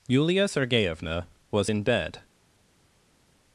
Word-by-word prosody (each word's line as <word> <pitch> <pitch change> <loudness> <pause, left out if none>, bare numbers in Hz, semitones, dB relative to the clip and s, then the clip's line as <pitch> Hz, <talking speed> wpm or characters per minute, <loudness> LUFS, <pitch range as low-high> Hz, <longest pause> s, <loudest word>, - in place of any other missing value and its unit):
Yulia 165 +10 +4
Sergeyevna 90 - 0 0.2
was 105 0 0
in 105 -1 0
bed. - - 0
110 Hz, 85 wpm, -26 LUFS, 90-145 Hz, 0.2 s, Yulia